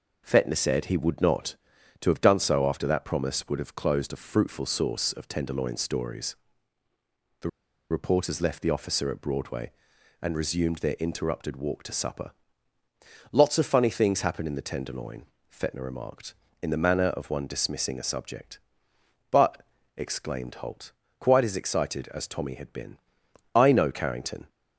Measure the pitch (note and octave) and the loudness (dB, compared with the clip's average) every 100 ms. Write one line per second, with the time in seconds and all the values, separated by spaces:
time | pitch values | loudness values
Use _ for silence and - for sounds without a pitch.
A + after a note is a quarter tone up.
0 | _ _ - A#2 - D#2 - C#2 - F2+ | _ _ 4 4 4 0 2 0 0 0
1 | D2+ D2 F2 - - - _ _ _ _ | 0 2 2 2 -4 -14 _ _ _ _
2 | F#2 D#2+ G#2+ G2 - C#2 C#2 C#2 C#2+ D#2 | 0 6 6 6 2 2 2 0 0 -2
3 | - D#2 C2+ - - C#2+ D2 - - C#2+ | 0 -4 -2 -4 -4 -6 -6 -4 0 0
4 | C#2 D2+ - G#2+ G2+ - C2+ - C#2+ A1+ | -2 -10 0 0 2 -2 -6 -2 -2 -2
5 | - - - - C2+ C2+ B1+ A1+ - C2+ | -6 -6 -8 -6 -4 -4 -4 -4 -4 -4
6 | A#1+ A1 - - _ _ _ _ _ _ | -4 -8 -10 -12 _ _ _ _ _ _
7 | _ _ _ _ F2 _ _ _ _ D#2+ | _ _ _ _ -10 _ _ _ _ -4
8 | - F#2 F2+ D2 E2 - E2+ D2 - - | 2 2 2 -2 -2 0 -2 -2 -2 -4
9 | C#2+ A1+ C#2+ C#2 C2+ A#1+ A1+ _ _ _ | -2 -4 -2 -4 -4 -8 -8 _ _ _
10 | _ _ E2+ D#2+ D#2 E2+ E2+ E2 D#2 - | _ _ -4 -2 -2 0 0 0 -2 -2
11 | E2 - D#2+ - - C2+ C#2+ - - - | -4 -2 -4 -4 -8 -6 -6 -6 -8 -6
12 | C2+ - G1+ _ _ _ _ _ _ _ | -6 -6 -12 _ _ _ _ _ _ _
13 | - - - A#2+ D3 - D3 C3 A#2+ - | -20 -20 0 6 6 6 4 4 4 4
14 | G#2 F#2+ F2+ - D#2+ C#2+ - C#2+ C2 B1 | 2 2 -2 -2 -4 -4 -4 -6 -6 -8
15 | A1+ A1+ - _ _ - - - C2 B1+ | -10 -12 -16 _ _ -6 -6 -4 -8 -8
16 | A1 - - - _ _ E2 D#2 F2 F#2 | -10 -12 -18 -18 _ _ -2 2 4 4
17 | F#2 - C#2+ D2 C#2 D2 - D2 - B1+ | 2 0 -4 -4 -4 -4 -4 -4 -4 -4
18 | - C2 - A1+ - - _ _ _ _ | -4 -6 -8 -14 -14 -20 _ _ _ _
19 | _ _ _ C#3 - - _ _ _ - | _ _ _ 4 4 2 _ _ _ -10
20 | - - D#2 C2 B1 - A#1 - - _ | -8 -6 -4 -4 -6 -8 -10 -10 -18 _
21 | _ _ - C3 A#2 F#2+ - F2+ D2 - | _ _ 4 6 4 -2 -2 0 0 -4
22 | - - - - C#2+ B1+ B1+ - G1+ - | -8 -10 -8 -6 -6 -8 -10 -10 -12 -16
23 | _ _ _ _ _ A#2 C3+ A#2+ D2 - | _ _ _ _ _ 4 6 6 4 0
24 | D2+ B1 - G1+ G1+ _ _ | -4 -4 -8 -10 -14 _ _